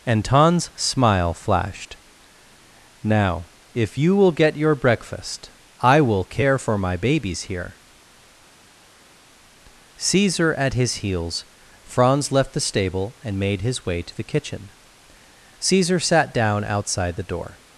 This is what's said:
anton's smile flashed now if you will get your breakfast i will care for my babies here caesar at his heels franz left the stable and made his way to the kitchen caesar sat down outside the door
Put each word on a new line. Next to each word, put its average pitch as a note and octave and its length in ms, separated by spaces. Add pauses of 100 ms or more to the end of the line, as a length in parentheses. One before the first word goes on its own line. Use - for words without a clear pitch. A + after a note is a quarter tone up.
anton's C#3+ 680
smile G2 560
flashed - 640 (1080)
now G2 420 (300)
if A#2 240
you E3 180
will G3 160
get D3+ 260
your D3+ 200
breakfast - 760 (300)
i C#3 200
will G#2+ 220
care C3+ 340
for A2 240
my F2+ 200
babies G#2 460
here F2+ 340 (2250)
caesar F3 580
at C3+ 180
his A#2+ 220
heels E2+ 500 (400)
franz C3 460
left C3+ 220
the D3+ 80
stable F#2+ 600
and G2+ 160
made G2 220
his B2 240
way F2 160
to - 160
the A2+ 60
kitchen - 480 (880)
caesar F3+ 400
sat D#3 340
down G#2 320
outside G2+ 540
the F#2 120
door - 300 (180)